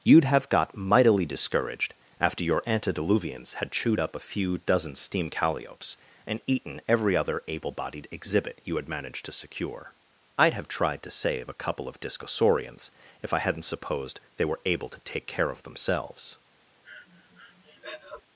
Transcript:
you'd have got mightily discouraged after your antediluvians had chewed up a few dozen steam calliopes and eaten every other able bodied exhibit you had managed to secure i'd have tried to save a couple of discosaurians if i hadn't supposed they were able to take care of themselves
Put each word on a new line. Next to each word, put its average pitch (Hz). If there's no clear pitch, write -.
you'd 139
have 131
got 82
mightily 101
discouraged 67
after 85
your 80
antediluvians 87
had -
chewed 110
up 80
a -
few 92
dozen 85
steam 85
calliopes -
and 107
eaten 78
every 107
other 76
able 76
bodied 71
exhibit -
you 82
had 71
managed 69
to -
secure -
i'd 156
have 104
tried 76
to -
save 65
a -
couple -
of -
discosaurians 67
if -
i 85
hadn't 82
supposed 71
they 85
were 78
able 87
to -
take -
care 78
of 64
themselves -